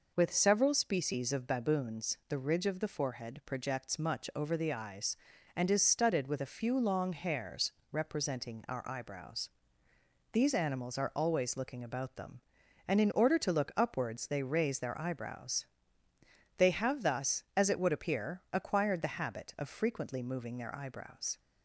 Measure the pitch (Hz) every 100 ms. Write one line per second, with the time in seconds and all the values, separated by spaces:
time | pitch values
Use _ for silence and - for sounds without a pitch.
0 | _ - 170 - 202 208 277 285 - 185
1 | - 123 120 135 127 127 117 151 120 110
2 | - - _ 143 131 170 196 185 - -
3 | 135 117 117 139 - 131 139 131 - -
4 | 160 139 - - 151 160 160 120 107 98
5 | - - - - - - 180 202 160 -
6 | 233 170 135 143 135 - 226 262 226 190
7 | 185 156 180 139 95 - - _ _ 147
8 | 156 151 147 127 120 110 - 127 - 131
9 | 117 92 - 110 - _ _ _ _ _
10 | _ _ _ 220 277 254 156 131 123 127
11 | 135 - 160 156 127 - 131 123 120 127
12 | 131 - - 123 _ _ _ _ - 202
13 | 214 - 247 320 - 160 139 - 233 -
14 | 120 117 - 143 131 160 151 131 123 -
15 | 165 160 110 - 127 - - _ _ _
16 | _ _ - - _ - 185 170 226 285
17 | 175 135 143 - _ - 202 - 180 147
18 | - 127 110 180 _ 185 - 202 208 180
19 | 156 - 139 101 - - 143 - 226 226
20 | 131 131 123 131 117 123 117 - 139 -
21 | - - - - _ _